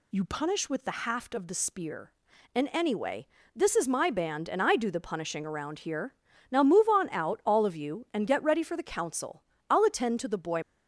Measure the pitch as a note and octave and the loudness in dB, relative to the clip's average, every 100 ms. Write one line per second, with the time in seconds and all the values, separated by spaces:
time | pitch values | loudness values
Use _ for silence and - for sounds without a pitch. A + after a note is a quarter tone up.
0 | _ G3 F#3 - D#4+ G4+ - C4 - - | _ -4 -4 -2 -2 -2 -2 -4 -4 -6
1 | A#3+ A#3+ - A#3 F3 F#3 - - D#3+ A2 | -4 -6 -6 -10 -6 -4 -4 -4 -8 -8
2 | G2+ _ _ _ _ A#3+ C4+ D#4+ E4+ F#3+ | -14 _ _ _ _ -2 0 0 0 0
3 | F#2 G2 - _ _ A3+ G4 A4+ C4 C4 | -4 -6 -12 _ _ 0 2 4 2 0
4 | E4+ G3 D#3+ D3+ E3 F3+ A#3 F#4+ G#3+ E3+ | 0 0 -2 -4 -6 0 2 2 0 -4
5 | - D#3+ D#3 D#3 D3+ D3+ D3 D3+ E3 D#3 | -6 -8 -6 -8 -6 -6 -8 -8 -6 -6
6 | B3 _ _ _ _ C4 C#4 G4 A4 G4+ | -6 _ _ _ _ 4 8 8 8 4
7 | F4 F#3+ D#3+ G3+ - G#3+ G#3 E3 D3 F3 | 2 -2 -2 -2 2 4 2 -2 -6 -8
8 | - G#3+ G#3 C#4 D4+ D#4 D#4 E4+ - - | -6 -4 0 2 2 0 0 -6 -6 -6
9 | E3+ - - - _ _ _ E4 G#4+ - | -4 -4 -8 -12 _ _ _ 4 4 2
10 | B3 A#3 A#3+ G3 E3+ E3 - _ | 0 0 -2 -4 -2 -4 -4 _